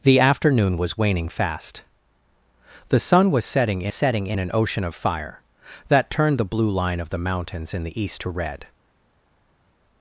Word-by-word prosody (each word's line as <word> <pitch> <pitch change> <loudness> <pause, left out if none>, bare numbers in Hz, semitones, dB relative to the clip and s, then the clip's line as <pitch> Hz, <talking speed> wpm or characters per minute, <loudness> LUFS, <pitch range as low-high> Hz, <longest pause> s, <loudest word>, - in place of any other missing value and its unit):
The 135 -1 +7
afternoon 130 - +4
was 90 +3 -3
waning 95 -7 0
fast. - - -5 1.1
The - - +4
sun 185 +2 +6
was 125 - +1
setting 105 -9 +1
in 100 - -2
setting 110 -9 0
in 110 - -3
an 95 -2 -4
ocean 110 -2 0
of 85 -3 -6
fire - - -5 0.5
that - - +4
turned 155 -2 +2
the 115 - 0
blue 110 +3 -1
line 90 -3 -2
of 85 - -10
the - - -5
mountains 90 -1 -6
in 90 -4 -5
the 85 +5 -8
east 100 -3 -3
to - - -5
red. 85 -3 -7
100 Hz, 175 wpm, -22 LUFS, 90-120 Hz, 1.1 s, The